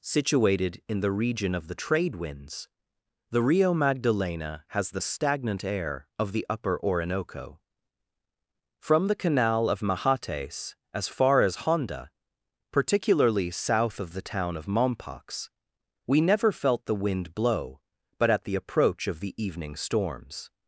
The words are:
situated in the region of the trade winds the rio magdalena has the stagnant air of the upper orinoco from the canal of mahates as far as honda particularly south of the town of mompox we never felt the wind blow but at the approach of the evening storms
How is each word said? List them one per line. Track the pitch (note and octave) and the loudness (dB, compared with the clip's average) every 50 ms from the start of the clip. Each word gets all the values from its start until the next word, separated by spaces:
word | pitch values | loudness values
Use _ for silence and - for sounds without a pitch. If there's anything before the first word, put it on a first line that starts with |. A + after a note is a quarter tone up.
| - | -10
situated | - - D3 C#3+ - D#3 C3 A2 G2 G2 F2+ F#2 F2+ F2 - _ - | 0 -2 0 0 2 4 4 6 6 4 4 2 -2 -2 -6 _ -4
in | G#2+ G2 | -2 0
the | F#2+ G2+ | 0 0
region | G2 G#2 A2+ A#2+ A#2+ G#2 G#2 F2+ F2+ | 2 2 0 0 0 0 0 0 0
of | F2 D#2+ | -2 -4
the | D#2+ F2+ | -6 -8
trade | - - - D#3 D#3+ F3 E3+ A#2 | -8 -2 0 0 0 0 -2 -4
winds | E2+ E2 D2+ C#2+ C#2 C#2+ C#2+ - - - _ _ _ _ _ _ _ _ _ _ _ _ _ | -6 -8 -8 -8 -12 -14 -14 -14 -16 -16 _ _ _ _ _ _ _ _ _ _ _ _ _
the | A#2 A#2+ A#2 | 0 2 4
rio | B2+ D#3+ F#3+ F#3+ F#3 | 4 4 4 4 4
magdalena | F3 E3 D3 C#3 C3+ C3 A2+ A#2+ A2 G2+ F#2+ F2+ E2+ E2 D#2+ D2+ D#2 D2+ _ _ | 2 2 2 2 0 2 2 2 2 2 0 -2 -2 -4 -6 -6 -8 -10 _ _
has | - G#2 F#2+ - | -2 -2 -2 -2
the | - F#2+ | -4 -6
stagnant | - - - - D#3 C#3+ D3 C#3+ B2+ A2+ G2+ F#2+ - | -6 -6 -4 -2 0 0 0 0 -2 -2 -2 -2 -2
air | F#2+ G#2 F#2+ E2+ D2+ C#2+ C2 - _ _ | -4 -2 -2 -2 -4 -6 -8 -10 _ _
of | - A2 G2+ | -4 -4 -2
the | F#2+ A2 - - | -2 -4 -4 -4
upper | A2 - - G2+ F2+ - | -6 -4 -2 -2 -2 0
orinoco | - G2 F2+ F2 E2+ F2 F2+ G2 F2+ - - - C2 C2+ D#2+ _ _ _ _ _ _ _ _ _ _ _ _ _ _ _ _ _ _ _ _ _ _ _ _ _ | 0 0 0 0 0 -2 -2 -4 -4 -6 -10 -12 -12 -12 -16 _ _ _ _ _ _ _ _ _ _ _ _ _ _ _ _ _ _ _ _ _ _ _ _ _
from | - - D#3 D#3+ F#3 G#3 | 0 2 2 4 4 0
the | - | -2
canal | - - F3 D3+ C3 A#2 A2+ A2+ A2+ A#2 G2+ | 0 0 2 2 4 4 4 2 2 2 0
of | G2+ G2 | 0 0
mahates | G#2+ G2 F#2 F2+ - C3+ C3+ B2+ - - D#2+ C#2+ C2+ - - - - - - _ _ _ - | 0 -2 -2 0 2 0 0 0 -2 -6 -6 -6 -6 -8 -10 -12 -14 -14 -16 _ _ _ -8
as | G2+ F#2+ - | -6 -6 -6
far | - - C3 C3 C#3 C3 | 0 2 4 4 6 6
as | G#2+ F#2+ - - - | 4 4 0 -2 -2
honda | D#3+ E3 E3 C3 - D2+ C2 B1 - _ _ _ _ _ _ _ _ _ _ _ _ | 0 0 0 0 -4 -6 -10 -10 -16 _ _ _ _ _ _ _ _ _ _ _ _
particularly | - C#3+ C3+ - - G3+ - - F#3+ D3+ C3 A#2 G#2+ G#2 F#2 F2 | 0 0 2 2 0 0 4 4 4 6 6 4 4 2 0 -2
south | F2 - - - A#2 A2 A#2 A2+ - - | -4 -6 -2 0 2 2 2 0 -2 -6
of | F#2+ E2 | -10 -6
the | E2+ F#2+ | -8 -10
town | - - - G2 F2+ F2 E2+ | -8 -6 -4 -2 -2 -2 -4
of | D#2+ D#2 | -4 -4
mompox | G2 G2 A2+ B2+ B2+ A#2+ - - - C2 - _ - - - - - _ _ _ _ _ _ _ _ _ _ _ | 0 2 2 2 2 0 -4 -10 -14 -14 -14 _ -14 -12 -12 -12 -14 _ _ _ _ _ _ _ _ _ _ _
we | - C3+ D3+ | 0 2 4
never | D#3+ F3 G3+ G#3 - A3 | 4 4 2 4 2 0
felt | F#3 - - C#3 B2 A2+ _ | 0 2 0 0 0 0 _
the | - A2 G2+ | -4 -2 0
wind | G2 G2+ F#2+ F#2+ F2+ E2+ - | 0 0 0 0 -4 -6 -4
blow | - A2+ A#2+ A2+ E2+ C#2 C2 C2 _ _ _ _ _ _ _ _ _ | 0 0 0 0 0 -2 -6 -12 _ _ _ _ _ _ _ _ _
but | A#2 A2+ | 4 4
at | A2 G#2 _ | 4 2 _
the | G2 F#2+ | -2 -4
approach | F#2+ _ - - D#3 C#3+ G#2+ F2+ - - G2+ | -4 _ -2 2 2 2 2 2 0 -6 -6
of | E2+ D#2+ | -4 -4
the | G2 G2 - | -6 -8 -6
evening | - A2 G2 D#2+ E2 D#2+ D2 D2 | -4 -6 -6 -4 -6 -8 -8 -8
storms | - - - - A2 G2 E2+ C#2 A#1 B1+ C2+ - - - - _ _ _ | -10 -6 -2 0 0 0 0 -4 -8 -12 -16 -16 -16 -16 -18 _ _ _